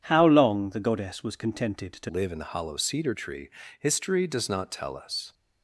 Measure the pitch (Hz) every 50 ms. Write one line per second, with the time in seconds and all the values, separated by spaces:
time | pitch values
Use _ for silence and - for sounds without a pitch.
0 | - - 160 160 170 165 147 151 139 113 104 101 98 98 - 110 95 117 113 104
1 | 101 92 - - - 113 - _ - 113 107 - 120 110 98 - 98 90 - -
2 | - - 80 90 98 92 85 78 76 - - 87 82 78 73 - - - - 147
3 | 165 135 107 - - - 69 69 69 - _ - - - - _ - 147 147 -
4 | - - 190 180 185 170 135 123 - - 101 95 95 - - - - 69 67 67
5 | - - - 104 - - _ _ _ _ _ _